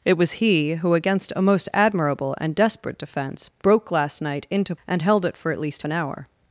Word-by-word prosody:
It 185 0 +4
was 175 -2 +2
he 165 -9 +2
who, 170 +1 +1
against 190 +3 +1
a 190 - -2
most 200 0 +3
admirable 155 -10 +2
and 160 -1 -3
desperate 220 +2 0
defence, 145 -2 -8
broke 210 +1 +4
last 150 -3 -1
night 145 -2 -5
into 195 -2 -1
And 180 -2 -2
held 210 +1 +3
it 175 - -3
for 165 - -3
at - - -5
least 150 -2 -5
an 150 - -3
hour. 150 -5 -4
170 Hz, 210 wpm, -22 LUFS, 150-195 Hz, -, It